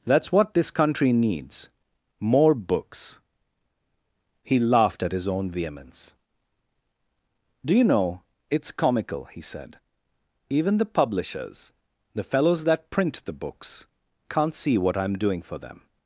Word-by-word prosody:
That's 155 - +3
what 210 +3 +4
this 170 -1 +3
country 150 -5 +2
needs 105 - -1 0.5
more 140 +8 +5
books!" 105 -7 -4 1.2
He 130 - +2
laughed 115 -7 +3
at 90 - -2
his 95 +1 -3
own 95 -1 -2
vehemence. 75 -7 -8 1.5
"Do 160 +8 +2
you 250 - +7
know, 90 - +2 0.3
it's - - 0
comical," - - -1
he - - -16
said. - - -8 0.7
"Even 160 +9 +2
the 220 0 -1
publishers, - - -2 0.4
the - - -4
fellows 160 +5 +2
that 160 0 +1
print 190 -6 -1
the 75 - -10
books, - - -9 0.4
can't 155 0 0
see 150 - +3
what 90 0 0
I'm 95 0 -2
doing 95 -5 -1
for - - -11
them. - - -17
125 Hz, 135 wpm, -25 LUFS, -, 1.5 s, you